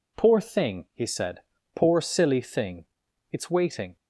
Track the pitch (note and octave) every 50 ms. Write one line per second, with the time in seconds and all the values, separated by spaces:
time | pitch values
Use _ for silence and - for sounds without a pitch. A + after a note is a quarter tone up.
0 | _ _ _ - - A3+ A3+ G#3 - - - G#3 E3 A2+ G2 F2 - _ _ -
1 | A#2 - - - G2+ F2+ F2 - _ _ _ _ _ _ _ - E3+ E3 E3+ E3+
2 | D3+ - - - F3 D3 C3 B2+ A#2+ - - C3+ A2 F#2 F2 E2+ E2 _ _ _
3 | _ _ _ _ _ _ - - - - E3+ F3 F3+ E3+ - - G2+ F2+ F2 _
4 | _